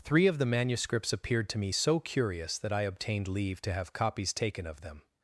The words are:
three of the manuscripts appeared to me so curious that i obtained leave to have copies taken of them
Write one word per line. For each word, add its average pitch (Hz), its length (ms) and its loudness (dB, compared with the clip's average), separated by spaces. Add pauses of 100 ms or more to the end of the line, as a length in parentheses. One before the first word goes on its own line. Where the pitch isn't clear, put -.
three 165 220 6
of 170 140 4
the 135 80 4
manuscripts 120 640 0
appeared 113 360 0
to 110 100 -2
me 98 120 -2
so 156 300 2
curious 92 580 -2
that 104 140 -4
i 104 100 2
obtained 101 460 -2
leave 95 340 -2
to 92 120 -2
have 95 180 -4
copies 107 400 -2
taken 101 340 -2
of 80 140 -10
them 76 220 -14 (220)